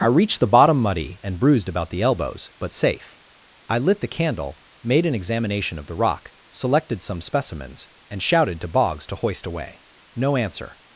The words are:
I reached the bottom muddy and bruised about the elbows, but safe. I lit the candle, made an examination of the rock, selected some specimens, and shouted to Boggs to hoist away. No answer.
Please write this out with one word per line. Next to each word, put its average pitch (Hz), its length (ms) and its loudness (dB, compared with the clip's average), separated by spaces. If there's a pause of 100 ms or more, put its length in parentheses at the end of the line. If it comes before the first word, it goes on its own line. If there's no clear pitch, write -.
I 113 60 2
reached 156 320 4
the - 80 2
bottom 131 340 6
muddy 90 400 -2
and 95 160 -4
bruised 113 320 4
about 85 220 -4
the 90 100 -2
elbows, 95 560 -2
but 90 160 -6
safe. - 460 -2 (500)
I 117 80 0
lit 165 240 0
the 120 60 -4
candle, 80 500 -4 (240)
made 139 240 2
an 160 80 0
examination 104 640 -2
of 76 80 -10
the 85 80 -10
rock, 90 380 -2 (180)
selected 127 540 0
some 87 180 -4
specimens, 71 680 -6 (220)
and 101 100 -10
shouted 113 420 0
to - 60 -6
Boggs 87 380 0
to - 100 -8
hoist 104 300 -4
away. 85 380 -10 (320)
No 135 200 0
answer. 110 440 -4 (160)